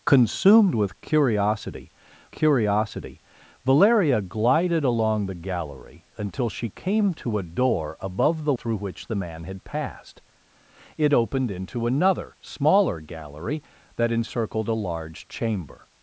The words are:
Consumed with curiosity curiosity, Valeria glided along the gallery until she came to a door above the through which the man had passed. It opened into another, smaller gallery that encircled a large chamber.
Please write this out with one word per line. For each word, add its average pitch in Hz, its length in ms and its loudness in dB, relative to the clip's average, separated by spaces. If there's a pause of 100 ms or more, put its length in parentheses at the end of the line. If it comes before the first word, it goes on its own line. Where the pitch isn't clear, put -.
Consumed 185 680 6
with 104 280 0
curiosity 104 880 0 (400)
curiosity, 107 880 0 (440)
Valeria 156 560 4
glided 139 640 0
along 110 420 2
the 95 100 -4
gallery 80 720 -8 (120)
until 107 320 -4
she 113 200 -6
came 202 440 0
to 110 240 -4
a 98 60 -2
door 85 560 -2
above 127 460 -2
the 143 80 2
through 117 240 -4
which 95 300 -8
the 113 80 -4
man 85 280 -6
had 95 220 -10
passed. - 560 -8 (760)
It 147 160 2
opened 123 380 2
into 95 340 -4
another, 131 560 0
smaller 143 600 0
gallery 78 600 -6 (360)
that 117 140 2
encircled 113 560 -2
a 113 60 0
large 82 540 -6
chamber. 101 600 -4 (140)